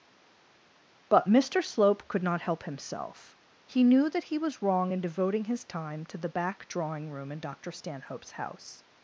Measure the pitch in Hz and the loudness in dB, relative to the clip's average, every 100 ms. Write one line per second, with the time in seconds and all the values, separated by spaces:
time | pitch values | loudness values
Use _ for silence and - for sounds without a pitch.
0 | _ _ _ _ _ _ _ _ _ _ | _ _ _ _ _ _ _ _ _ _
1 | _ 202 - 240 262 370 - - 202 202 | _ 4 8 4 6 -2 -2 4 4 4
2 | - 196 180 175 - 165 - 143 - - | -2 -2 0 -2 -2 -4 -6 -10 -10 -10
3 | 65 - - _ _ _ _ 254 247 262 | -10 -14 -20 _ _ _ _ 4 6 6
4 | 302 349 - 302 320 - 202 185 185 185 | 4 -2 -4 -4 -4 -2 0 2 0 -2
5 | 175 160 185 214 214 240 - 170 156 156 | -4 -2 -2 -2 -4 -6 -6 -10 -8 -10
6 | 160 170 165 175 175 196 - 175 156 156 | -10 -8 -6 -4 -4 -6 -10 -6 -6 -6
7 | 151 139 139 151 151 135 180 - 175 139 | -10 -10 -10 -10 -10 -10 -14 -12 -12 -12
8 | - 123 - - - - - - _ _ | -12 -14 -12 -10 -10 -10 -18 -20 _ _